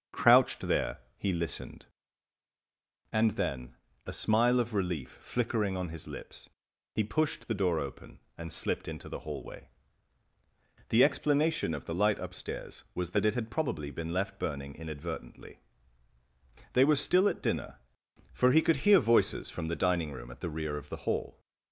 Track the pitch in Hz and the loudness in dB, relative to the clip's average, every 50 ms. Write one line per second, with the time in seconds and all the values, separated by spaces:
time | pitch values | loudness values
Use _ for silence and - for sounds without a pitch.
0 | _ _ - - - 123 120 131 127 - - - - 87 85 73 64 60 62 - | _ _ -10 2 6 8 8 8 6 4 -4 -4 0 0 2 2 2 -2 -6 -10
1 | - _ _ _ - 98 90 82 82 78 - - 65 - - - - _ _ _ | -16 _ _ _ -2 0 2 2 0 0 -2 -6 -6 -8 -10 -14 -16 _ _ _
2 | _ _ _ _ _ _ _ _ _ _ _ _ _ _ _ _ _ _ _ _ | _ _ _ _ _ _ _ _ _ _ _ _ _ _ _ _ _ _ _ _
3 | _ _ - 110 113 110 95 98 92 80 69 64 62 60 - _ _ _ _ _ | _ _ 0 2 2 2 2 2 0 0 -2 -6 -10 -12 -16 _ _ _ _ _
4 | _ - - - - - 107 110 117 123 127 123 117 101 107 101 92 90 87 76 | _ -6 -4 -2 0 2 2 4 4 4 2 2 0 0 0 -2 0 0 -2 -4
5 | 64 - - - - - - 120 113 113 - 113 104 98 95 92 90 82 80 80 | -4 -10 -16 -20 -18 -4 -2 -2 -2 0 0 -2 0 0 -2 -2 -4 -4 -6 -8
6 | - 78 71 64 - _ - - - - _ _ _ _ _ _ _ _ _ - | -6 -6 -8 -8 -8 _ -14 -16 -16 -16 _ _ _ _ _ _ _ _ _ -2
7 | 101 - - 151 156 147 - - - - 110 92 95 90 82 80 71 69 67 - | -2 0 2 0 0 0 -2 -10 -4 -6 -2 0 2 2 2 0 -2 -4 -6 -10
8 | 69 - 58 - _ _ _ - 85 82 - - - 104 90 - - 80 78 76 | -16 -16 -16 -18 _ _ _ -8 -6 -2 -2 -2 0 0 -2 -2 -2 -8 -6 -6
9 | - 80 76 71 - 78 73 67 60 58 50 - - - _ _ _ _ _ _ | -6 -6 -6 -6 -4 -4 -6 -4 -6 -8 -10 -12 -14 -18 _ _ _ _ _ _
10 | _ _ _ _ _ _ _ _ _ _ _ _ _ _ _ _ - _ 113 113 | _ _ _ _ _ _ _ _ _ _ _ _ _ _ _ _ -6 _ 4 4
11 | 127 147 147 - - 151 143 143 156 165 156 - - 87 78 73 - - 82 90 | 4 4 2 0 0 2 2 2 2 0 0 -2 -2 -2 -4 -4 -4 -4 0 2
12 | 104 107 101 - - 87 - - - - 73 60 50 50 - - - _ _ 90 | 2 2 2 0 -6 -8 -8 -8 -6 -6 -6 -6 -8 -10 -14 -16 -18 _ _ -4
13 | 90 85 - 104 95 107 104 123 110 113 - 160 156 135 92 76 73 73 69 82 | -4 0 0 2 2 2 0 0 -4 -2 -2 -2 -2 -2 -2 -4 -6 -6 -4 -4
14 | 82 82 85 92 98 - - _ 92 82 73 69 69 69 67 65 80 80 76 71 | -4 -2 0 -2 -2 -2 -4 _ -4 -4 -2 -4 -6 -8 -8 -8 -6 -6 -6 -4
15 | 78 85 78 - 62 60 - - 53 50 - _ _ _ _ _ _ _ _ _ | -4 -4 -4 -4 -8 -14 -16 -14 -16 -16 -16 _ _ _ _ _ _ _ _ _
16 | _ _ _ _ _ _ _ _ _ - _ - - - - 127 135 147 151 135 | _ _ _ _ _ _ _ _ _ -20 _ -20 -20 -2 2 4 4 4 4 2
17 | - - - 185 196 202 - - - 120 90 76 57 - - _ _ _ _ _ | 2 2 4 4 4 2 0 0 -2 -2 0 0 -4 -8 -14 _ _ _ _ _
18 | _ _ _ - - - - - 127 127 131 160 160 - 156 135 - 208 208 165 | _ _ _ -20 -20 -20 -2 2 2 4 4 4 4 4 0 2 4 6 6 6
19 | 113 110 117 110 98 - - 60 52 - - - 82 80 82 76 95 92 90 87 | 6 6 6 6 6 4 -2 -4 -6 -6 -6 -4 -2 -2 0 2 2 2 2 2
20 | 80 76 69 62 60 62 60 - - 82 76 80 78 76 76 73 69 - 82 80 | -2 -4 -6 -8 -8 -10 -8 -6 -6 -4 -4 -4 -4 -2 -4 -4 -6 -8 -10 -4
21 | - 117 104 73 - - - _ _ _ _ _ _ _ | -2 0 0 0 -2 -6 -16 _ _ _ _ _ _ _